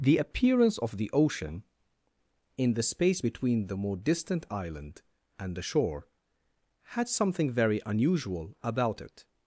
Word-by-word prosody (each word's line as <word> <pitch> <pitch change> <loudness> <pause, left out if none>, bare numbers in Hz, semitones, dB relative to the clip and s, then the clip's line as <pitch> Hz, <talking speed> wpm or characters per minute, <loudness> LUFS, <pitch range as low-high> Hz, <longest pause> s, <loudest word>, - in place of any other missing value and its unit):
The 140 +5 +6
appearance 250 -4 +4
of 115 -3 -4
the 105 0 -4
ocean 135 - +1 1.0
in 125 -3 +3
the 115 - -1
space 175 +11 +2
between 120 -3 -1
the 100 - -6
more 100 0 -3
distant 165 - -1
island 80 -8 -8 0.4
and 95 -3 -7
the 90 - -7
shore 75 - -1 0.9
had 240 0 -1
something 190 - +1
very 110 -3 +2
unusual 110 - -1
about - - -1
it. - - -18
120 Hz, 140 wpm, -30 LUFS, 100-165 Hz, 1.0 s, The